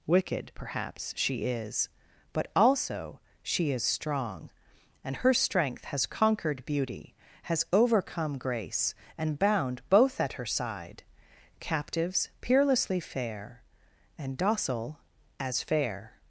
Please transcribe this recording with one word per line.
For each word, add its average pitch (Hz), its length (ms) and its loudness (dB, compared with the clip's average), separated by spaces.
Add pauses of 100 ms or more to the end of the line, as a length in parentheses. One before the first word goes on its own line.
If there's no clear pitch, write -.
Wicked, - 480 2
perhaps, - 600 -8
she 127 300 -2
is, 117 440 -2 (440)
but - 220 -2
also 143 640 2 (240)
she 156 280 0
is 123 120 -2
strong; 120 680 -2 (540)
and 135 140 -4
her 254 160 6
strength - 520 0
has - 200 -2
conquered 165 600 0
Beauty, 131 500 -4 (280)
has 165 300 -2
overcome 185 640 2
Grace, 120 560 -4 (240)
and 156 220 0
bound 160 500 2
both 247 300 6
at 143 140 -2
her 123 120 -8
side, 104 580 -6 (560)
captives 165 680 -2 (120)
peerlessly 262 580 2
fair, 117 600 -6 (560)
and 135 200 -6
docile 151 640 -2 (400)
as 131 240 -2
fair. 120 500 -2 (180)